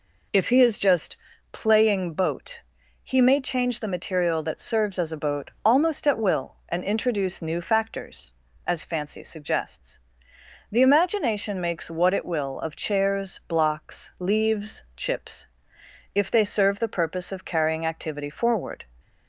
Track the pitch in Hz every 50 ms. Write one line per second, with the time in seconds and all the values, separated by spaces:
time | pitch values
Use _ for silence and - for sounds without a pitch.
0 | _ _ _ _ _ _ - 196 - - 247 262 254 240 214 - - 196 180 165
1 | - - - _ _ - - _ _ _ - - - 220 220 214 220 214 202 190
2 | 185 175 156 170 185 160 135 - _ - - - _ _ _ _ _ _ _ _
3 | _ - - 262 247 254 269 294 269 - - 254 247 247 233 - 226 202 185 175
4 | - - 190 180 175 170 165 160 151 156 - - - - 233 220 214 202 185 185
5 | 170 156 160 151 156 147 143 143 - - _ _ _ 214 247 277 311 330 302 -
6 | - 294 - 220 220 196 160 135 135 - _ _ _ - - 180 - 185 214 220
7 | - 247 220 208 190 185 - - 165 160 165 175 170 - 226 220 220 - - 135
8 | 113 73 - - - - _ _ _ _ _ - - - 175 156 - - 165 156
9 | 151 147 - - - - - 156 147 - 160 135 - - - - - - - -
10 | _ _ _ _ _ - - - - - - - _ _ 202 233 262 262 277 311
11 | 359 339 - 403 349 240 214 202 - - 202 185 175 170 170 160 - - 170 160
12 | 175 185 190 202 - 175 170 156 139 139 135 - - 160 - - - - 208 196
13 | 196 196 196 196 196 190 - - _ _ 170 165 156 156 151 151 _ - - -
14 | - - _ _ 180 180 208 214 220 220 220 208 202 208 - - - - _ -
15 | - - 135 - _ - - - - _ _ _ _ _ _ - - - - -
16 | _ _ _ 202 196 - - 226 214 202 - - 196 196 202 - 233 214 - -
17 | 170 156 - 185 175 - 190 185 - - - 160 156 156 160 160 165 160 160 -
18 | - 160 147 147 143 147 - - 240 233 233 185 135 120 - - - _ _ -
19 | _ _ _ _ _